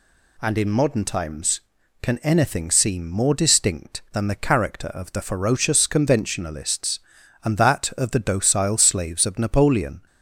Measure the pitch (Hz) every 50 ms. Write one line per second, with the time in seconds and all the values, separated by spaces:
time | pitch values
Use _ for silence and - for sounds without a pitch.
0 | _ _ _ _ _ _ _ - - 110 107 110 104 101 104 117 143 151 - 110
1 | 98 - - 95 85 80 78 76 90 - - - _ _ _ _ _ _ _ _
2 | - - 123 - - 151 160 175 139 - - 95 80 85 - - - 113 92 90
3 | 85 82 87 104 123 143 147 - - - - - - 107 82 73 - - - -
4 | - - - 107 101 101 98 - - - 151 123 98 - - - - 82 - 92
5 | 90 - - 101 - - 107 92 95 110 127 - - - 147 - - - - 151
6 | 147 135 131 110 98 - - - 87 80 76 69 - - - - - - - -
7 | _ _ _ - - _ _ _ - 110 107 98 113 123 147 - - - - -
8 | 127 120 - 127 104 - 95 98 - - - 104 95 101 107 110 - - - 98
9 | 85 82 85 - - 104 90 - 113 110 - 139 143 147 135 104 78 69 69 82
10 | _ _ _ _